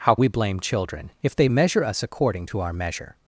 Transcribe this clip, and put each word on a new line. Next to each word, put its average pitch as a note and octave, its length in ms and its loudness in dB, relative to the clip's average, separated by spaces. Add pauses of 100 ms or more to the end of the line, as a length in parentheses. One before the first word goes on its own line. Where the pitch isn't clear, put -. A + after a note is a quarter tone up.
How A#2 120 6
we B2 120 4
blame G2 320 -2
children F2+ 500 -4 (100)
if - 140 -2
they C#3 140 4
measure D#3 340 4
us A2 200 -4
according F#2+ 440 -2
to G2+ 140 -6
our F2 120 -2
measure? F2 440 -6 (200)